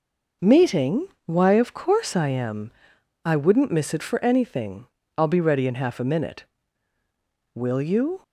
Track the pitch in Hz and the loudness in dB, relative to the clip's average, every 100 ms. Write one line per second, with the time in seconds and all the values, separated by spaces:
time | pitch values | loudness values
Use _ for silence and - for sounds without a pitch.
0 | _ _ _ _ 185 294 359 170 131 220 | _ _ _ _ 4 6 6 2 -2 -2
1 | 381 _ - 165 185 208 247 - - 427 | -6 _ -4 2 4 4 0 -4 0 0
2 | - 185 147 131 117 107 107 _ _ _ | 0 -4 -2 -2 -4 -8 -10 _ _ _
3 | _ _ 165 156 151 220 285 160 143 160 | _ _ -2 0 2 2 2 0 -2 -6
4 | - 233 240 254 240 139 107 95 127 _ | -4 -2 0 0 0 -6 -8 -12 -18 _
5 | _ - 156 180 160 139 131 120 127 - | _ -2 0 2 2 2 0 -2 -6 -4
6 | 127 160 135 - _ _ _ _ _ _ | -4 -2 -4 -10 _ _ _ _ _ _
7 | _ _ _ _ _ 120 123 131 147 208 | _ _ _ _ _ -8 -4 -2 0 0
8 | 285 381 _ | -2 -6 _